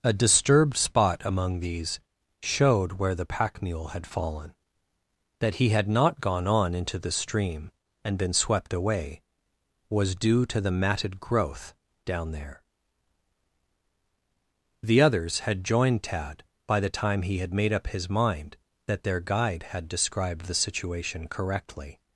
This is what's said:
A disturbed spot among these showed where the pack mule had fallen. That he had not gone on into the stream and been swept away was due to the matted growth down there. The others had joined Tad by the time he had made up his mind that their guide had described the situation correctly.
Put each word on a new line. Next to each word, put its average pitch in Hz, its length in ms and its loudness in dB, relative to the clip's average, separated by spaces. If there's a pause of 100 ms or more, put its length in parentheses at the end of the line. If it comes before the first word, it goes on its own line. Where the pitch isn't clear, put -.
A 120 100 4
disturbed 139 640 4
spot 98 460 2
among 92 360 0
these 85 400 -4 (420)
showed 104 520 2
where 95 200 0
the 87 140 -4
pack - 340 -2
mule 82 280 -4
had 85 180 -8
fallen. 78 480 -6 (840)
That 110 180 0
he 123 140 4
had 107 180 2
not 127 340 2
gone 90 260 0
on 101 260 4
into 87 240 -4
the 87 140 -4
stream 87 580 -4 (340)
and 101 140 -2
been 92 160 0
swept - 400 0
away 90 480 -2 (680)
was 98 240 2
due 117 320 4
to 110 140 -2
the 98 100 0
matted 95 480 0
growth - 560 -2 (280)
down 82 280 -4
there. 73 320 -10 (2250)
The 113 200 6
others 98 400 2
had 95 220 -2
joined 117 380 2
Tad 76 420 -8 (220)
by 104 140 2
the 98 100 0
time 101 320 -2
he 95 160 -2
had 90 160 -4
made 104 200 0
up 101 140 -2
his 90 220 -6
mind 98 480 -2 (300)
that 104 160 -2
their 92 160 0
guide 98 500 -2
had 85 180 -8
described 87 600 -4
the 92 80 -4
situation 85 720 -4
correctly. 92 760 -6 (140)